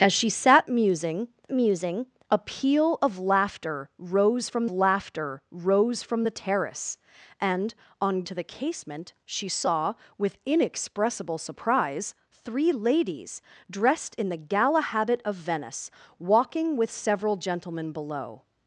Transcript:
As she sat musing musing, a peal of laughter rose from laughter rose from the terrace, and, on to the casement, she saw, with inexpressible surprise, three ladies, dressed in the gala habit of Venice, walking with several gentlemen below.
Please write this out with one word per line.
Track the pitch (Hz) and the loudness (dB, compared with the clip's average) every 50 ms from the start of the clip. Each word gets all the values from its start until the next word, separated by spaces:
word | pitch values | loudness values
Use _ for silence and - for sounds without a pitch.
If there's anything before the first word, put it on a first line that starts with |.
As | - 196 | 4 4
she | - - 233 226 | 4 2 0 0
sat | - - - 254 262 - - | -2 4 6 8 8 8 6
musing | - 254 233 226 196 180 156 165 165 160 180 233 240 _ _ _ - | 4 0 2 4 4 2 2 0 -4 -4 -4 -6 -8 _ _ _ -4
musing, | 269 254 240 214 196 165 180 175 170 214 254 _ _ _ _ _ | 0 2 4 4 2 2 0 -4 -2 -4 -6 _ _ _ _ _
a | 220 | 0
peal | 202 _ - - - - 269 285 302 311 330 330 - | 0 _ -6 -8 -2 2 2 4 4 4 4 2 2
of | - 269 190 | 0 0 0
laughter | 185 185 190 196 196 196 196 - - - 160 151 139 139 - _ | -2 0 2 2 2 2 0 -4 -8 -6 -6 -6 -6 -8 -12 _
rose | - 180 175 180 196 202 214 240 247 - | -16 -8 0 2 4 4 4 4 2 -4
from | - - 240 233 220 | -4 -4 -2 -2 -2
laughter | 180 185 190 190 190 196 - - - - 156 143 135 135 _ _ | 0 2 2 2 2 0 -2 -8 -8 -6 -6 -6 -8 -10 _ _
rose | - 180 170 185 196 202 214 240 240 - | -16 -4 0 2 4 4 4 2 0 -6
from | - - 240 226 | -6 -4 -2 -2
the | 226 226 | -2 -2
terrace, | 220 - - 190 196 202 160 107 - - - - - _ _ _ _ - - - - _ | -4 -6 -4 -2 0 0 0 -4 -6 -10 -10 -10 -12 _ _ _ _ -20 -20 -20 -10 _
and, | 196 190 185 185 196 226 - _ _ _ _ _ | -2 -2 0 0 -2 -4 -6 _ _ _ _ _
on | 196 196 190 185 | -2 0 0 -2
to | 180 - 190 | -4 -4 -8
the | 180 170 | -8 -8
casement, | - - - 262 320 330 - - 156 147 151 175 - _ _ _ | -8 -8 -6 -6 -6 -6 -6 -12 -12 -12 -12 -12 -14 _ _ _
she | - - - 202 185 | -10 -10 -8 -6 -6
saw, | - - - 202 165 156 156 185 233 _ - _ _ | -6 -2 0 0 0 2 0 -2 -4 _ -16 _ _
with | - 202 196 - _ _ | -4 -4 -4 -4 _ _
inexpressible | 269 294 339 269 180 - - - - _ 202 208 233 - - 190 156 165 156 | 0 2 2 2 0 -2 -8 -10 -8 _ 0 0 0 0 -4 -6 -6 -6 -6
surprise, | - - 135 - - 220 247 262 175 143 139 160 208 - - _ _ _ | -6 -12 -12 -6 -2 0 2 2 0 0 -4 -6 -8 -8 -12 _ _ _
three | _ _ _ 233 226 269 302 349 | _ _ _ -6 -2 0 2 2
ladies, | 330 226 202 233 285 330 294 185 160 127 87 - - - _ - - - - - | 2 2 2 2 2 2 2 0 -4 -8 -10 -14 -16 -18 _ -20 -20 -20 -20 -14
dressed | 175 196 214 247 311 - - - - | -6 0 2 2 2 2 -4 -12 -6
in | - 208 190 | -4 -4 -4
the | 175 | -4
gala | 160 151 147 202 202 226 269 320 320 | -6 -4 0 2 2 4 4 4 2
habit | 294 - 214 220 214 214 240 240 - | 0 0 -2 -2 0 0 0 -2 -2
of | 214 202 | -6 -6
Venice, | 180 160 175 165 151 135 117 - - - - _ - - - _ _ | -6 -4 -4 -4 -4 -4 -8 -12 -12 -14 -14 _ -20 -20 -20 _ _
walking | 170 180 208 226 254 - - 320 320 330 302 | 0 4 4 4 4 2 -2 -2 -2 0 0
with | 240 226 220 | 0 0 -2
several | - - - 226 208 190 208 214 208 | -2 -4 0 0 0 0 0 -2 -2
gentlemen | 185 - 190 175 180 - 180 165 165 160 160 | -2 -2 -4 -4 -4 -4 -6 -6 -6 -6 -6
below. | 147 160 151 147 151 143 123 117 110 131 _ _ _ _ _ | -6 -8 -8 -6 -6 -6 -6 -8 -12 -16 _ _ _ _ _